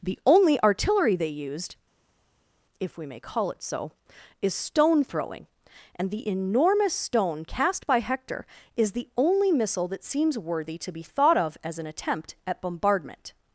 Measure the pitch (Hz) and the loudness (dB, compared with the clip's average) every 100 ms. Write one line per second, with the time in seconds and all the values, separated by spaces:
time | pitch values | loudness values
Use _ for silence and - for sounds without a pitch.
0 | 180 - - 370 359 294 208 196 - 415 | -6 0 6 8 6 4 2 2 0 2
1 | 285 180 160 147 143 147 180 - _ _ | 2 2 -2 -6 -8 -8 -10 -16 _ _
2 | _ _ _ _ _ _ _ _ 185 - | _ _ _ _ _ _ _ _ -8 -6
3 | 147 113 - 233 190 - - 135 139 _ | -12 -12 -6 -2 -2 -4 -6 -6 -6 _
4 | _ - - _ 196 - - - 311 320 | _ -20 -20 _ -4 -2 -2 2 4 4
5 | 269 160 - - - _ _ - - - | 2 -4 -6 -10 -16 _ _ -20 -20 -6
6 | 190 214 - 190 190 220 339 415 403 - | -4 -4 -4 -2 0 2 4 4 0 -2
7 | - 233 185 156 160 - 302 - - 240 | -2 0 0 -2 -8 -2 -2 -2 0 0
8 | 220 262 - - - - _ - 214 240 | 0 -4 -4 -10 -10 -20 _ -2 -2 -2
9 | 233 - 311 392 392 294 214 - 175 196 | -6 0 2 4 4 2 0 -2 -4 -6
10 | - 277 311 254 160 165 156 165 - 160 | -6 0 0 0 -4 -4 -4 -8 -8 -10
11 | 160 - 285 285 160 - 170 165 156 - | -8 2 4 4 0 -4 -8 -8 -8 -8
12 | - 170 - - - 180 180 170 202 196 | -4 -4 -6 -12 -8 -4 -4 0 2 2
13 | 139 - - _ _ | -2 -16 -20 _ _